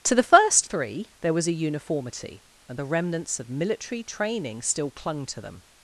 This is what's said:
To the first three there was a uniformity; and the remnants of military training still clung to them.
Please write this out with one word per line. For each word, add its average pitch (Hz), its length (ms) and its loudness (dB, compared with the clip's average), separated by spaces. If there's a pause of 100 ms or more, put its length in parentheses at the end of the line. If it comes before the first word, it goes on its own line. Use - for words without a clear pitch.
To - 120 4
the 240 80 6
first - 500 6
three 143 400 -4 (120)
there 165 120 0
was 165 140 2
a 170 60 2
uniformity; 151 880 -4 (260)
and 123 80 -10
the 143 80 -4
remnants 165 540 -2
of 117 100 -10
military 196 540 -2
training 190 580 -4
still 147 300 -2
clung 151 360 -6
to - 140 -12
them. 95 220 -16 (200)